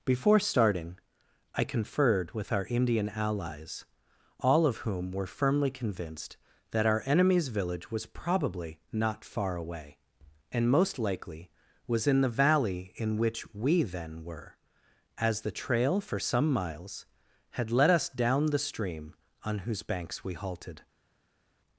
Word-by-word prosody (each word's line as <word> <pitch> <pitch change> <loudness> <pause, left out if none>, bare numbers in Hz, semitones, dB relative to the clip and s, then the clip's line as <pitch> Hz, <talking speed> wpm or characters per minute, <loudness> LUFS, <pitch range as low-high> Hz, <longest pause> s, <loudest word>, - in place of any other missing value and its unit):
Before 140 +12 +5
starting 95 - +2 0.6
I - - +1
conferred 110 - +1
with 110 -3 -6
our 100 -4 +1
Indian 120 -3 +1
allies, 100 -8 -5 0.5
all 155 +6 +5
of 130 -7 +1
whom 90 -4 -4
were 95 0 -3
firmly 140 +5 +1
convinced 95 - -7 0.3
that 110 0 +2
our 110 0 +2
enemy's 175 +2 +4
village 90 -5 -4
was 110 -1 -4
probably 95 - -3
not 110 -1 -1
far 95 -3 -3
away, 85 -3 -8 0.5
and 120 0 +2
most 180 +4 +4
likely 90 - -5 0.3
was 115 0 0
in 135 -1 +5
the 130 - +3
valley 115 -9 +2
in 110 -1 -2
which 115 0 -2
we 140 - +3
then 80 - -8
were, 85 -2 -12 0.6
as 115 -1 +1
the 105 - -3
trail 130 - +1
for - - -5
some 140 +5 +2
miles 90 - -4 0.5
had 120 -2 -3
led 135 +8 +6
us 170 -5 +3
down 130 +4 +2
the 145 -1 +1
stream 90 - -4 0.3
on 105 -1 -3
whose 105 0 -4
banks 90 -4 -5
we 95 - -5
halted. 90 -2 -8
110 Hz, 145 wpm, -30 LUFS, 90-130 Hz, 0.6 s, led